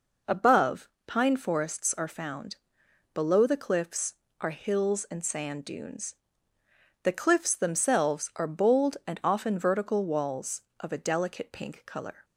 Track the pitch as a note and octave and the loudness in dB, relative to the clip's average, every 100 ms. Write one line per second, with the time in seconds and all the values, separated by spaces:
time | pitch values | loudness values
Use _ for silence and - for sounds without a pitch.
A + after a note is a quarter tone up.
0 | _ _ - F#3+ A#3+ A#3+ C3 - - _ | _ _ -6 2 6 6 4 -2 -14 _
1 | - A3+ C4 C4 - D#3+ D#3 - - - | -6 0 2 2 0 -2 -2 -4 -4 -4
2 | D#3+ - D#3 C#3 - - _ _ _ _ | -6 -6 -8 -8 -12 -16 _ _ _ _
3 | _ - D#3 F#3+ A#3+ C#4 - F3 E3+ - | _ -2 4 6 6 2 0 -2 -2 -6
4 | - - _ _ E3 D#3 - G3+ G3 G3+ | -6 -8 _ _ -8 -6 -2 0 0 -2
5 | - E3+ - D#3 D3 C#3+ C#3+ D#2+ D2+ - | -6 -8 -6 -6 -6 -8 -8 -10 -10 -10
6 | - - _ _ _ _ _ _ _ _ | -12 -14 _ _ _ _ _ _ _ _
7 | F3+ F3+ D#4+ E4+ - - F3 E3 - A#3+ | -2 0 2 4 2 -2 -2 0 2 4
8 | D3 D3 - - E3 D#3 G#3 C4 C#4 - | 2 0 -6 -6 -6 2 4 6 2 -2
9 | - E3 E3+ G3+ A3+ F#3+ F3+ F#3+ G3+ G#3 | -10 -2 0 0 0 0 2 2 0 -2
10 | F#3 D3+ C#3+ C3+ - - _ _ - D3 | 0 0 0 -4 -8 -10 _ _ -8 -4
11 | - E3 F3+ - - - - - - D3 | 0 0 0 -6 -12 -10 -12 -12 -12 -10
12 | - - _ | -10 -14 _